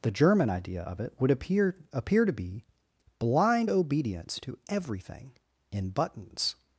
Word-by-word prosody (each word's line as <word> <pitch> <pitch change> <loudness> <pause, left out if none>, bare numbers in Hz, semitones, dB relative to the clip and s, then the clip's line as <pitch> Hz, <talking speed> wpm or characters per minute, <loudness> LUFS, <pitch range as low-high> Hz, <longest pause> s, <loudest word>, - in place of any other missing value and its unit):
The 115 - 0
German 165 - +5
idea 90 -2 -5
of 90 +3 -9
it 120 - -6
would 130 +2 +4
appear 185 +5 +1
appear 195 - +3
to 190 - +2
be: 95 +1 -9 0.5
"blind 215 - +3
obedience 145 - -1
to 130 - -11
everything 130 - -7 0.3
in 100 -2 -5
buttons." - - -2
130 Hz, 140 wpm, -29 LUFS, -, 0.5 s, German